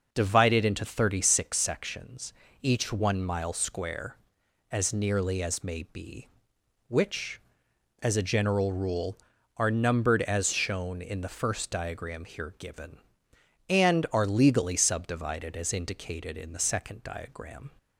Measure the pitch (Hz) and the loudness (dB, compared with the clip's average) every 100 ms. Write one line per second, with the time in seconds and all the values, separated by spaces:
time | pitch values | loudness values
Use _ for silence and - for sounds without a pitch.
0 | _ - 101 113 117 113 107 98 110 - | _ 0 6 8 8 6 4 0 -4 0
1 | 107 95 - - - - - 80 - - | 2 2 2 2 0 -2 -2 -4 -8 -10
2 | 90 127 - _ _ _ 135 123 - 107 | -14 -14 -14 _ _ _ 0 0 0 0
3 | 104 95 92 87 82 - - - 85 80 | 2 2 0 -2 -4 -4 -4 -4 -6 -6
4 | - - _ _ _ _ _ 110 95 104 | -10 -14 _ _ _ _ _ -2 -2 0
5 | 101 101 92 92 85 - - 82 - 90 | 0 0 0 -2 -2 -4 -6 -8 -8 -14
6 | 85 - - _ _ _ _ _ _ 120 | -14 -16 -18 _ _ _ _ _ _ 0
7 | 202 - - - _ _ _ _ _ _ | 0 -4 -10 -12 _ _ _ _ _ _
8 | 120 104 95 110 104 101 98 92 95 87 | 0 2 2 2 4 2 2 0 0 0
9 | 87 104 _ _ _ - 110 113 120 120 | -2 -8 _ _ _ -2 2 4 4 4
10 | 117 113 - 101 95 - - 95 90 90 | 4 2 2 0 0 -2 -2 -2 -4 -6
11 | 90 98 87 - 117 104 - 92 85 82 | -6 -6 -6 -4 -2 -2 -4 -4 -4 -6
12 | 85 82 82 - 76 - 85 - 73 - | -8 -8 -12 -10 -10 -10 -14 -12 -16 -16
13 | _ _ _ _ _ _ - 190 180 170 | _ _ _ _ _ _ 0 4 6 4
14 | 160 110 101 104 139 120 90 90 - 90 | 2 2 2 6 6 6 0 2 2 0
15 | 90 82 78 80 82 82 85 95 85 95 | -4 -6 -6 -6 -8 -6 -4 -4 -6 -10
16 | - 82 82 80 85 85 - 101 - 110 | -8 -10 -8 -10 -12 -4 -2 -2 -6 -14
17 | - - - - - - 139 _ _ | -10 -10 -12 -14 -14 -14 -18 _ _